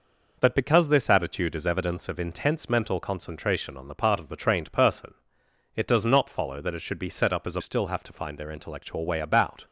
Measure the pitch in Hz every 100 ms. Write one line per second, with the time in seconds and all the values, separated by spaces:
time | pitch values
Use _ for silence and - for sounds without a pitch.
0 | _ _ _ _ 127 - - 160 156 147
1 | - 98 87 - 85 78 82 87 87 87
2 | - 87 87 - 143 160 - 120 110 92
3 | - 95 - 82 110 92 - 67 67 73
4 | 113 101 78 80 - 95 80 - 123 -
5 | - _ _ _ _ _ _ - - 117
6 | 110 135 - - 73 69 82 85 - 90
7 | 92 - 104 101 92 87 - 123 92 90
8 | - - 76 73 76 76 - 73 - 82
9 | 82 80 78 117 90 - -